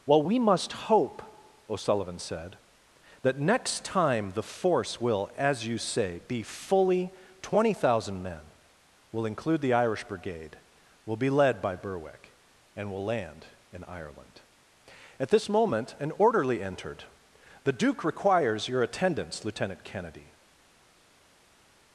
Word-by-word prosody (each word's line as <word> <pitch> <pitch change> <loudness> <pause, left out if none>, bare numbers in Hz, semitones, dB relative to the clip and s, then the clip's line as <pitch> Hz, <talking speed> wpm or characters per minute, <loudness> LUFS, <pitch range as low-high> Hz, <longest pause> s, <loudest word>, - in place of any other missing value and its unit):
"Well, 150 +2 +7
we 205 +12 +2
must 200 - +4
hope," - - +2 0.5
O'Sullivan 90 -4 -2
said, 90 +1 -9 0.6
"that 130 +2 +1
next 220 - +1
time 125 - +1
the 110 +3 -4
force 180 -8 0
will, 115 -5 0
as 140 -5 +1
you 115 0 -3
say, 95 -7 -2
be 125 -2 -4
fully 185 - +1 0.3
twenty 210 +3 +3
thousand 105 - 0
men, 85 -4 -10 0.7
will 115 0 -3
include 155 +9 -1
the 130 -3 +2
Irish 120 -1 +2
Brigade, 90 -7 -11 0.5
will 110 0 -5
be 130 +4 +1
led 135 -3 +4
by 100 -3 -2
Berwick, 90 -4 -12 0.4
and 100 -1 -8
will 95 +1 -7
land 95 -8 -6 0.2
in - - -15
Ireland." 80 -5 -16 0.8
At 135 - -3
this 215 0 +4
moment 205 - +1
an 145 +2 -4
orderly 130 - +4
entered. 95 -2 -10 0.6
"The 140 - +3
duke 235 - 0
requires 155 - +2
your 125 0 +1
attendance, 175 +9 -1
Lieutenant - - -5
Kennedy." - - -12
120 Hz, 130 wpm, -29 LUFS, 100-160 Hz, 0.8 s, Well